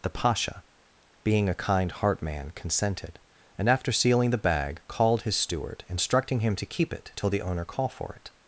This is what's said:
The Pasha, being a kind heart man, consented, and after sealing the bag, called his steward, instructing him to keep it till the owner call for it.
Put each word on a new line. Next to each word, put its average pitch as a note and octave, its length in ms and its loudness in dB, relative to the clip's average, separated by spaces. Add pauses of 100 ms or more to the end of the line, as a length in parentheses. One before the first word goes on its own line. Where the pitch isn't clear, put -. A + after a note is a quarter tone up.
The - 60 0
Pasha, - 540 0 (600)
being G#2+ 240 4
a G2 60 2
kind F#2 380 2
heart - 300 0
man, D2 340 -6
consented, F2+ 640 -4 (380)
and G2+ 120 2
after B2+ 220 2
sealing B2 400 4
the A#2+ 60 0
bag, D2+ 500 0
called A2+ 340 2
his G#2+ 140 -2
steward, - 520 -4
instructing B2 520 0
him G#2+ 160 2
to - 100 -6
keep - 280 -2
it - 220 -10
till - 140 0
the G2 120 0
owner F2+ 240 -2
call - 240 -4
for - 260 -8
it. - 160 -18 (160)